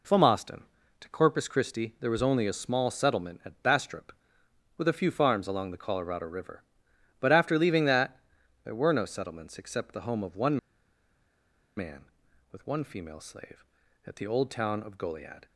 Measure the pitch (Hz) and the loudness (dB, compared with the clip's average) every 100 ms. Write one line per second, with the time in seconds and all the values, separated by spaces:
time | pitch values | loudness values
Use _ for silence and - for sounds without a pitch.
0 | - 202 143 104 - - - _ _ _ | 4 6 8 6 -2 -16 -16 _ _ _
1 | - - 160 151 - 135 120 117 113 _ | -20 4 4 4 -2 -2 -2 -4 -8 _
2 | 120 113 127 131 101 - - 127 123 - | -4 0 2 2 0 -4 -4 -2 -2 0
3 | 143 113 87 85 - - 123 135 - 80 | 0 0 -6 -14 -18 -2 2 2 0 -14
4 | - _ _ _ _ _ _ - 165 156 | -16 _ _ _ _ _ _ -2 0 2
5 | 180 - 143 107 95 98 95 87 - 95 | -2 4 2 2 -2 -4 -6 -8 -4 -4
6 | 87 87 82 90 87 - _ _ _ _ | -4 -6 -6 -8 -10 -18 _ _ _ _
7 | _ _ 127 160 165 160 175 160 147 127 | _ _ 6 6 6 4 4 4 4 4
8 | 131 - _ _ _ _ 117 110 156 143 | 2 -6 _ _ _ _ -12 -2 0 2
9 | 95 - 90 82 78 - - 120 - 110 | -2 -6 -10 -10 -14 -16 -8 -8 -6 -8
10 | 92 113 95 90 135 139 _ _ _ _ | -4 -4 -4 -2 0 0 _ _ _ _
11 | _ _ _ _ _ _ _ - 85 71 | _ _ _ _ _ _ _ -10 -10 -12
12 | - _ _ _ _ - - 151 139 101 | -20 _ _ _ _ -16 -6 -6 -6 -10
13 | 82 78 - - - - _ _ _ _ | -12 -14 -16 -18 -18 -20 _ _ _ _
14 | - - 101 120 135 - 110 107 107 98 | -20 -10 -4 -2 -2 -2 -2 -2 -6 -8
15 | 87 78 71 - - | -8 -8 -12 -18 -20